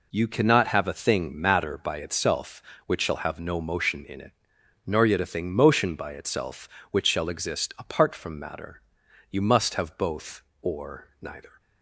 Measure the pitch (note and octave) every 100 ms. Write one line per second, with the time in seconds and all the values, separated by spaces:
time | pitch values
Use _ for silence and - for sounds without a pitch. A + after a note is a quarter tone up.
0 | _ G2+ A2+ - A2 A#2 A#2 G#2 F#2 -
1 | - G#2 D#2+ D2 F#2 F#2 D#2 C#2+ D#2 D2+
2 | D2 - - E2 - - - - - F2+
3 | - C#2+ E2 D#2+ E2+ F2 D#2+ E2+ - C#2+
4 | C#2+ C#2 - _ _ _ _ _ - G#2
5 | A2+ F#2+ F2 E2+ F2 G2 D3+ D3 F#2 D#2
6 | D2 C#2+ - - C2 B1 - - - G2
7 | - F2+ E2 E2+ E2+ D2 - - - -
8 | D#3 - E2+ D2+ D2 E2 E2 - _ _
9 | _ _ _ G2 G#2 A#2+ - - E2+ -
10 | F2+ D#2 - - _ _ - D2 C#2+ C#2
11 | - _ - - - _ _ _